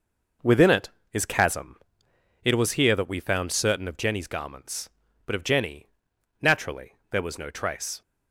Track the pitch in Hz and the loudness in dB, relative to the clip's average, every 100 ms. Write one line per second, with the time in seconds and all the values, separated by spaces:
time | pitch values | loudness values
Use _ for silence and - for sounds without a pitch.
0 | _ _ _ _ 120 117 180 101 - _ | _ _ _ _ 4 6 8 6 0 _
1 | _ 107 - - 87 - 67 - _ _ | _ -6 -2 2 2 0 -10 -20 _ _
2 | _ _ _ _ 123 117 113 - 131 101 | _ _ _ _ 0 2 0 2 4 4
3 | 90 90 - 92 87 - 110 92 92 78 | 0 -4 -2 -2 0 0 0 0 -4 -4
4 | 110 104 80 82 71 67 - - - _ | -4 -4 -6 -8 -8 -14 -12 -12 -12 _
5 | _ _ - 101 - 139 92 71 _ _ | _ _ -8 -6 0 0 0 -10 _ _
6 | _ _ _ _ 147 151 - 69 65 _ | _ _ _ _ 0 0 -2 -10 -14 _
7 | _ 101 85 73 76 - 92 69 - - | _ -4 -4 -8 -12 -6 -6 -6 -10 -12
8 | _ _ _ | _ _ _